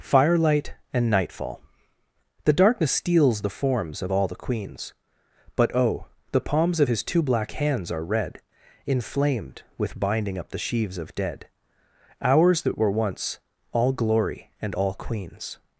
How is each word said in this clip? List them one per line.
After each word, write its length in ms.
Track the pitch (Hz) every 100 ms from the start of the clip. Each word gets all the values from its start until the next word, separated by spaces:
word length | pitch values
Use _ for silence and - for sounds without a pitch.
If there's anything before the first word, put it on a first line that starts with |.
FIRELIGHT 720 | - 135 151 170 160 151 - - _
AND 180 | 123 117
NIGHTFALL 500 | 104 87 - 64 60 - _ _ _ _ _ _ _
THE 80 | -
darkness 380 | 147 196 247 151
steals 520 | - - 170 139 107
the 80 | 101
forms 500 | - 135 123 82 76
of 100 | 92
all 200 | 95 98
the 60 | -
queens, 580 | - 117 101 - - _ _ _ _ _ - -
But 180 | 120 123
oh, 320 | 123 78 - _ _
the 80 | -
palms 400 | - 151 170 165
of 80 |
his 160 | 127 117
two 220 | - 175
black 300 | 139 117 107
hands 380 | - 147 127 87
are 140 | 80
red, 340 | 82 110 80 - _ _ - _
Inflamed 760 | - 131 - 139 147 123 69 - - -
with 200 | 104 101
binding 380 | 98 110 104 92
up 120 | -
the 120 | 92
sheaves 380 | - 120 101 92
of 160 | 78
dead 340 | - 92 73 - _ _ _ _ _ _ _
Hours 400 | 123 143 180 175
that 160 | - -
were 140 | 107
once 480 | 107 107 - - - _ _ _
all 200 | 117 127
glory 600 | 131 110 110 92 - - _
and 140 | 104
all 200 | 95 98
queens. 680 | - - 113 90 - - - _